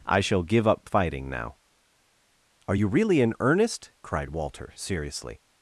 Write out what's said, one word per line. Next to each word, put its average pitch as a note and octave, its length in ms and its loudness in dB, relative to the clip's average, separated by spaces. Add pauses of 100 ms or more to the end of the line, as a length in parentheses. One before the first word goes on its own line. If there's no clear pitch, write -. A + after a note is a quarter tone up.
I F#2+ 160 2
shall G2 220 2
give G#2+ 240 2
up - 220 2
fighting C#2+ 400 0
now." A#1 260 -8 (1120)
"Are G2 80 0
you G2+ 140 2
really E3+ 340 2
in A2+ 200 2
earnest?" F3+ 520 0 (100)
cried C#2+ 280 -6
Walter, D2 460 -8
seriously. C#2+ 640 -8 (220)